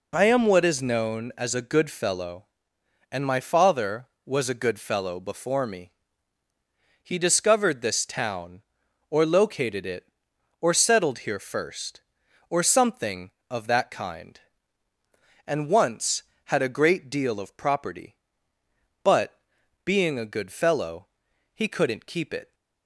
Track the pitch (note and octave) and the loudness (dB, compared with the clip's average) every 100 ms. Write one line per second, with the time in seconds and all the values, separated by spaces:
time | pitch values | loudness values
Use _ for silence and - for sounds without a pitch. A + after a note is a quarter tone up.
0 | _ D#3 G#3 B3 A3 F#3 E3+ C#3 C3 A#2 | _ 2 4 6 6 6 4 0 0 0
1 | A2+ A2 A#2+ - A#2+ B2 A#2+ D3+ D3+ - | -2 -4 -10 -8 -4 -4 2 2 2 -2
2 | G#2+ F#2 F2 F2 _ _ _ _ _ _ | -4 -4 -8 -10 _ _ _ _ _ _
3 | _ C3+ C#3 C3 - E3 F#3+ C#3 G2+ G#2+ | _ -6 -2 -2 0 4 6 4 -4 -6
4 | - _ - C3+ B2+ A#2 A#2+ G#2 - G#2+ | -14 _ -4 -2 -2 0 0 -2 -4 -2
5 | F#2+ F2+ F#2 - B2 C#3 B2 F#2 F2+ _ | -2 -8 -10 -10 -4 -4 -4 -8 -16 _
6 | _ _ _ _ _ _ _ _ _ _ | _ _ _ _ _ _ _ _ _ _
7 | _ F3+ F3 - G#3+ G#3+ G3+ C3 A#2 - | _ -2 0 2 4 4 4 0 -2 -2
8 | - - A2+ F#2 F2 F2+ _ _ _ _ | -4 -4 -4 -6 -10 -20 _ _ _ _
9 | _ D3+ D#3+ F3 G#3+ - A#2 G2 F#2 F2+ | _ 0 4 4 2 0 -4 -4 -6 -10
10 | _ _ _ _ _ _ E3 E3+ - A3+ | _ _ _ _ _ _ 0 2 4 4
11 | D#3+ A#2 - G2+ - A2 D#2 - - - | 2 -2 -8 -8 -6 -8 -8 -12 -14 -14
12 | _ _ _ _ _ E3+ E3+ C4 B3 - | _ _ _ _ _ 0 2 4 2 0
13 | A2 F#2 F#2 _ _ B2 A2 A#2+ - - | -6 -6 -12 _ _ -10 0 0 0 -8
14 | G2 E2 F2+ - _ _ _ _ _ _ | -10 -10 -16 -20 _ _ _ _ _ _
15 | _ _ _ _ - D3 D3 G#3+ D3 G#2+ | _ _ _ _ -6 -6 0 2 2 -2
16 | - - _ _ - D3 C3 B2+ D#3 F#3 | -4 -4 _ _ -4 -2 -2 2 2 2
17 | C#3 C#3+ C3 G#2 F#2+ - C#3+ C#3+ G2 F2 | -2 -4 -4 -4 -10 -6 -2 -2 -4 -12
18 | E2 _ _ _ _ _ _ _ _ _ | -18 _ _ _ _ _ _ _ _ _
19 | G3 D3 G#2 _ _ _ _ _ - G3 | 2 4 2 _ _ _ _ _ 0 2
20 | E3+ C3 A2 G#2+ G2 - E3+ D3+ E2 E2+ | 2 -2 -6 -6 -8 0 0 2 -2 -10
21 | _ _ _ _ _ _ A3 - D3 G#2+ | _ _ _ _ _ _ -6 0 -2 -2
22 | - E3+ D#3 E2+ - _ _ _ | -6 -8 -6 -8 -12 _ _ _